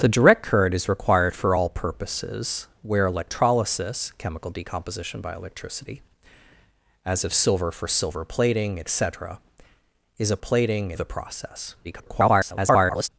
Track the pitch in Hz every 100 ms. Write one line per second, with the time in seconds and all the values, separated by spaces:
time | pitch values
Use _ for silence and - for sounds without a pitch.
0 | 127 117 139 226 - 107 92 90 - 98
1 | - 92 90 - 101 92 87 - 85 -
2 | - - - 104 117 - - _ 107 104
3 | 95 90 - - 120 123 - - 92 131
4 | - - 95 80 92 92 87 90 92 95
5 | 85 - 85 82 90 - - - - -
6 | _ _ _ - - _ _ _ _ _
7 | 92 92 85 - - 95 85 - - -
8 | 90 82 82 - 120 110 104 90 80 -
9 | 87 - 90 98 _ - - _ _ _
10 | _ - 104 101 - 120 117 107 98 82
11 | - - - - - - - - 87 -
12 | - - 110 101 - 98 98 113 92 92
13 | -